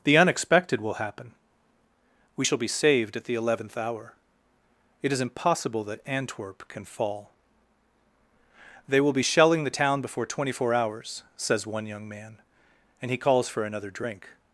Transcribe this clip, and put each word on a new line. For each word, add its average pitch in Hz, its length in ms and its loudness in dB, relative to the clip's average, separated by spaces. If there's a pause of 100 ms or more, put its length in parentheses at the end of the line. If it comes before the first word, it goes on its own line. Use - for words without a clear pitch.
The 147 140 6
unexpected 165 640 4
will 107 140 -4
happen. 113 380 -10 (1000)
We 135 100 -2
shall 131 160 2
be 113 100 -2
saved 120 480 2
at 113 80 -8
the 120 100 -4
eleventh 113 420 -2
hour. 113 380 -8 (840)
It 139 100 -2
is 131 100 0
impossible 123 640 -2
that 104 200 -10
Antwerp 123 640 -8
can 104 160 -14
fall. 104 480 -8 (1500)
"They 135 140 4
will 143 120 4
be 127 100 2
shelling 160 420 4
the 135 80 -2
town 139 300 0
before 120 240 -6
twenty 139 260 -4
four 117 220 -2
hours," 117 500 -4 (140)
says 110 280 -2
one 107 200 -6
young 107 240 -12
man, 107 320 -16 (600)
and 123 80 -6
he 127 80 0
calls 127 300 4
for - 160 -4
another 107 260 -6
drink. 101 400 -10 (240)